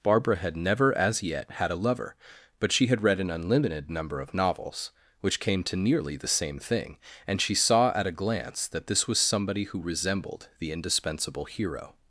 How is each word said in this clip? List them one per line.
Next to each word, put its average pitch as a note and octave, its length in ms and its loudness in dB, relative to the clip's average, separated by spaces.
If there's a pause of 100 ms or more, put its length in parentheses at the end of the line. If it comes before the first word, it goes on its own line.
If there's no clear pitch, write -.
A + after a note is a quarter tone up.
Barbara G#2+ 340 6
had E2 200 -4
never G#2+ 400 2
as G2+ 240 2
yet D#2 300 -4
had F2 200 -2
a F2 40 -2
lover, A2+ 400 -2 (440)
but G#2 120 0
she C3 160 4
had A#2 160 2
read G2 160 6
an F#2 120 -2
unlimited E2+ 580 0
number D#2+ 300 -4
of C2+ 140 -10
novels, - 580 -2 (300)
which - 180 0
came F#2+ 240 0
to - 120 -4
nearly F#2 420 0
the - 100 -6
same C#2+ 300 -2
thing, - 400 -4 (300)
and G2+ 120 0
she - 160 0
saw A#2 380 6
at F#2+ 140 0
a F#2 40 -2
glance G#2 560 -4
that - 200 -6
this - 200 2
was A#2 120 2
somebody G2+ 460 0
who G2 160 -8
resembled E2+ 680 -4 (100)
the D#2 120 -4
indispensable D#2 720 -4
hero. D#2 480 -6 (160)